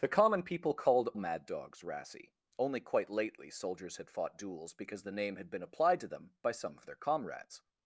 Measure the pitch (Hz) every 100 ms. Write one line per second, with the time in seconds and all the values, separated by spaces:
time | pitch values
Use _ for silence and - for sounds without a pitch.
0 | 135 - 220 196 180 170 156 143 - 123
1 | 113 104 90 80 76 80 71 - 85 71
2 | 67 - - _ _ - 135 131 - 117
3 | 95 107 110 - 71 - 95 92 90 -
4 | - - 82 - 101 85 85 - 101 104
5 | 98 101 101 92 90 95 87 - 165 180
6 | 101 73 80 _ 120 - 87 73 - 71
7 | - 156 95 64 - - _ _